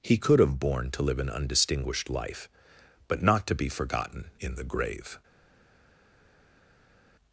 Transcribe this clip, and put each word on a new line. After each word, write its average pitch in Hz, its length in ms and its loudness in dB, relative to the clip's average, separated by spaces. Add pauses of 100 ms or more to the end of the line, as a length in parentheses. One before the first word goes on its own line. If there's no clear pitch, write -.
He 120 140 4
could 143 220 6
have 69 200 6
borne 65 320 0
to - 120 -4
live 67 160 0
an 67 100 -2
undistinguished 65 800 -2
life, 60 400 -6 (580)
but - 140 -2
not 104 260 4
to - 80 2
be 69 140 -2
forgotten 62 720 -6
in 65 140 -6
the 71 100 -8
grave. 60 540 -6 (2250)